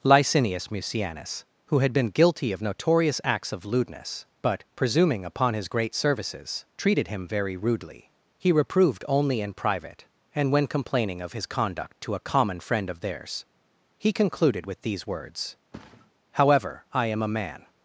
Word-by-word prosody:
Licinius 135 Hz, -, +5 dB
Mucianus, 95 Hz, -6 st, -5 dB, 0.2 s
who 145 Hz, -, +3 dB
had 135 Hz, -2 st, +3 dB
been 130 Hz, -5 st, +3 dB
guilty 160 Hz, -, +4 dB
of 95 Hz, -, -5 dB
notorious 155 Hz, -, +2 dB
acts -, -, 0 dB
of -, -, -8 dB
lewdness, 120 Hz, +3 st, -3 dB, 0.2 s
but, -, -, 0 dB
presuming 135 Hz, -, +3 dB
upon 120 Hz, +8 st, 0 dB
his 105 Hz, -4 st, -4 dB
great 115 Hz, +4 st, -1 dB
services, 145 Hz, -2 st, -1 dB
treated 205 Hz, +1 st, +2 dB
him 95 Hz, -4 st, -6 dB
very 100 Hz, -3 st, -2 dB
rudely, 115 Hz, +3 st, -4 dB, 0.2 s
he 180 Hz, -1 st, +3 dB
reproved 155 Hz, -, +4 dB
only 140 Hz, -4 st, +2 dB
in 100 Hz, -1 st, -5 dB
private; -, -, -3 dB, 0.3 s
and 145 Hz, -2 st, +1 dB
when 145 Hz, -1 st, +4 dB
complaining 120 Hz, -10 st, -1 dB
of 90 Hz, -2 st, -8 dB
his -, -, -4 dB
conduct -, -, -4 dB
to -, -, -4 dB
a -, -, -7 dB
common 90 Hz, -4 st, +1 dB
friend 105 Hz, -3 st, -1 dB
of 85 Hz, -2 st, -8 dB
theirs, -, -, -6 dB, 0.5 s
he 215 Hz, +1 st, +2 dB
concluded 170 Hz, -, +2 dB
with 95 Hz, -2 st, -9 dB
these 100 Hz, -6 st, -4 dB
words, -, -, -6 dB, 0.8 s
"However, 140 Hz, -1 st, +4 dB
I 115 Hz, -, +2 dB
am 110 Hz, 0 st, -1 dB
a 110 Hz, -, 0 dB
man." 105 Hz, -5 st, -5 dB
120 Hz, 160 wpm, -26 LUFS, 100-145 Hz, 0.8 s, Licinius